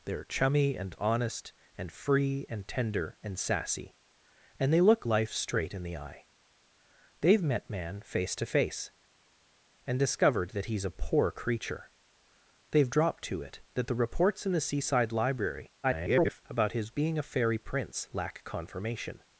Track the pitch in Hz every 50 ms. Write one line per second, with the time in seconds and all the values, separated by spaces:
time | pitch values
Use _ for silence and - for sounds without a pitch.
0 | _ - 95 80 80 _ - - 135 135 143 147 143 139 135 - 95 95 87 -
1 | 101 107 113 117 123 113 - - - - _ _ _ _ _ - 95 85 - -
2 | - - 139 139 139 135 135 139 - - 113 104 98 - - 131 120 110 104 95
3 | 80 85 - _ - 104 95 - - - 107 82 80 - - - - - _ _
4 | _ _ _ _ _ _ _ _ _ _ _ _ 139 139 156 170 180 202 226 -
5 | - 117 110 107 110 - - - - - - 117 82 - - 92 87 87 85 73
6 | 73 71 69 - - _ _ _ _ _ _ _ _ _ _ _ _ _ _ _
7 | _ _ _ _ - 165 214 208 175 147 123 - _ - 110 92 85 82 95 101
8 | - - - 101 92 - - - 117 - - 147 120 80 - - - - _ _
9 | _ _ _ _ _ _ _ _ _ _ _ _ _ _ _ _ _ - 127 127
10 | 139 131 - - 185 151 123 104 90 90 - 101 95 107 110 98 98 92 - -
11 | - - - 151 113 85 - - - 120 120 113 - - 80 - - - _ _
12 | _ _ _ _ _ _ _ _ _ _ _ _ _ _ - 151 139 123 - 151
13 | 160 165 - - - - 101 82 71 - - - - _ _ 127 117 - 123 120
14 | 120 - - - 175 202 - - - 196 180 165 - - - 143 - - 139 127
15 | 120 113 117 113 113 131 135 123 104 85 69 71 - - _ _ - 131 123 80
16 | 85 170 - 170 170 - - - _ - 123 123 107 104 - 117 107 113 _ 147
17 | 147 165 160 156 143 - - 131 120 113 113 110 _ - - 139 107 - - -
18 | - - - 92 87 85 - - _ - - 90 85 87 - 95 101 113 120 -
19 | - - - - _ _ _